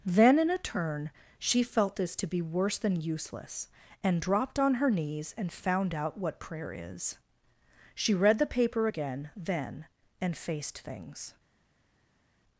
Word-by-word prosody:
Then 225 - +8
in 320 +1 +4
a 360 - +2
turn 155 - -4 0.3
she 245 0 +4
felt 220 -5 +1
this 180 -2 -2
to 195 - -1
be 175 +1 -2
worse 180 +5 0
than 190 -6 0
useless 160 0 -5 0.3
and 180 -4 +2
dropped 205 - +1
on 275 -1 +4
her 280 +3 +3
knees 150 -6 -2
and 185 -7 -4
found 185 -1 0
out 155 +2 -3
what 170 -6 -4
prayer 160 - -8
is. 90 0 -5 0.8
She 215 - +2
read 205 +3 +6
the 300 - +4
paper 235 -2 +1
again, 145 -7 -3
then, 165 -5 -5 0.3
and 180 -3 -2
faced 150 -4 -5
things. - - -11
180 Hz, 150 wpm, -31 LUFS, 160-220 Hz, 0.8 s, Then